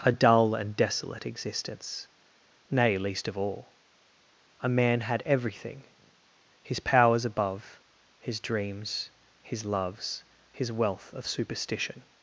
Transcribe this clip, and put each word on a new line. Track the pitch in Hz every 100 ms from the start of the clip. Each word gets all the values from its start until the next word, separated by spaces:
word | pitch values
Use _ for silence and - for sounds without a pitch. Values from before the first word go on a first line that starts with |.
A | 131
dull | 117 120 113 113
and | 110 104 107
desolate | 107 - - -
existence? | 117 120 - - - - - - - _ _ _ _ _ _
Nay, | 131 120 95
least | 98 95 -
of | 98
all. | 101 101 - _ _ _ _ _ _ _ _ _
A | 127
man | 123 120 120
had | 110 117
everything; | 160 139 120 - - 139 - _ _ _ _ _ _ _
his | - 131
powers | - 131 120 117
above, | 117 110 101 98 - - _ _ _ _
his | - 110
dreams, | - 110 101 98 104 - - _ _ _
his | - 110
loves, | 104 101 92 107 - - _ _ _
his | - 120
wealth | 113 107 92 -
of | - -
superstition. | - 113 117 - - - - _ _